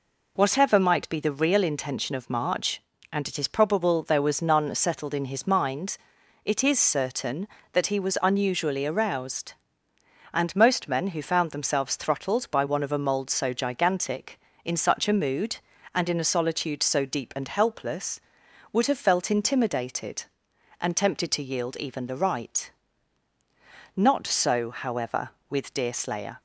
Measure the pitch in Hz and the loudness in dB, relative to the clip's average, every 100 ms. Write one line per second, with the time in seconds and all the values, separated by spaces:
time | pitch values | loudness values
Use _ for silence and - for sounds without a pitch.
0 | _ _ _ - 202 277 277 202 185 165 | _ _ _ 2 2 4 6 6 6 2
1 | - 156 151 139 160 202 180 147 147 127 | 0 -2 -2 0 2 4 2 -2 -4 -6
2 | - 139 - 120 143 - - - _ _ | -4 -6 -2 -2 -2 -2 -4 -6 _ _
3 | - 151 143 - 139 - 214 202 175 170 | -8 -6 -6 -6 -4 2 4 4 2 0
4 | - 151 147 143 165 156 147 - 180 160 | 2 2 2 0 4 4 2 -2 -2 -2
5 | 147 143 135 135 - 190 139 139 196 - | -4 -4 -4 -6 0 0 0 -4 -8 -10
6 | _ _ _ _ - 214 269 269 - 143 | _ _ _ _ -4 0 2 2 2 0
7 | 127 - 123 147 202 - _ - 180 202 | -2 -2 -4 -4 -6 -12 _ -2 0 -2
8 | 190 185 185 202 196 180 156 139 143 180 | 0 0 2 2 2 0 -2 -2 -2 0
9 | 220 135 131 - - - _ _ _ _ | 0 -2 -6 -10 -14 -20 _ _ _ _
10 | _ _ - 160 170 190 240 - - 127 | _ _ -4 0 0 6 6 6 -2 -2
11 | 190 160 - 180 170 151 139 143 135 - | -2 -6 0 2 2 -4 -2 -2 -2 -4
12 | - 143 - 233 - 139 139 143 143 147 | -2 -2 0 -2 0 0 2 0 0 -2
13 | 143 135 131 - 131 127 127 127 175 190 | 0 -2 -2 -2 -2 -2 -4 0 0 0
14 | - 131 - - _ _ - 170 - - | -4 -8 -10 -20 _ _ -4 0 0 2
15 | - 208 143 139 226 - _ _ - 180 | 2 2 0 -2 -4 -8 _ _ -6 -2
16 | 175 170 160 175 165 160 165 147 - 147 | 0 0 0 2 0 -2 -4 -2 0 0
17 | 135 143 127 139 135 - 226 - 120 165 | 0 -4 -4 -8 -4 2 0 0 -6 -6
18 | - - _ _ _ - - 220 240 285 | -8 -12 _ _ _ -20 -2 0 2 2
19 | - 180 - 208 - 269 226 135 127 - | 4 4 4 2 4 2 2 0 -4 -8
20 | 107 - - _ _ _ _ - 175 165 | -8 -10 -14 _ _ _ _ -4 -2 2
21 | 202 - 165 - 135 131 123 - 139 127 | 0 0 -4 -4 -2 -4 -4 -6 -8 -6
22 | 123 131 185 131 - - - _ _ _ | -6 -2 0 -2 -4 -8 -8 _ _ _
23 | _ _ _ _ _ _ - - - - | _ _ _ _ _ _ -20 -20 -10 2
24 | 220 277 - - 151 123 117 - 135 120 | 2 2 -2 0 2 2 0 -6 -4 -4
25 | 117 - - _ _ 143 - - 120 - | -4 -4 -6 _ _ -4 -4 -4 -4 -4
26 | - 107 104 120 | -6 -6 -8 -10